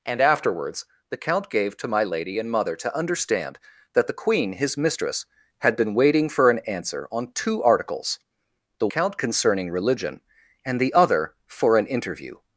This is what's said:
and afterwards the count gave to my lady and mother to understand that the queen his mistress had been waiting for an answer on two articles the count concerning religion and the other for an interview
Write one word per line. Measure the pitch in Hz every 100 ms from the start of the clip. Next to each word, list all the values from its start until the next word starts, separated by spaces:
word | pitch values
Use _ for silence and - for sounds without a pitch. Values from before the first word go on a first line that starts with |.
and | - 120
afterwards | 139 147 120 85 71 85 - _ _
the | 127
count | - 180 196
gave | 107 101
to | - 127
my | 107
lady | 104 85 85 98
and | 113
mother | 113 87 82
to | 117 156
understand | 165 170 - 104 71 - - _ _
that | 127 117
the | -
queen | - 214 101
his | 92 139 -
mistress | 156 - 73 - - _ _ _
had | 117
been | 110 107
waiting | 104 143 156 151
for | - 127
an | 117
answer | - 95 78 71 71
on | 113 120
two | - - 220
articles | 120 107 - 85 - - _ _ _ _ _ _
the | 107
count | 151 190 196
concerning | 117 110 113 98 87
religion | 90 107 123 85 65 _ _ _ _
and | 131 123
the | 131
other | 175 180 85 78 _ _
for | - 127 110
an | 104
interview | 127 101 76 67 - _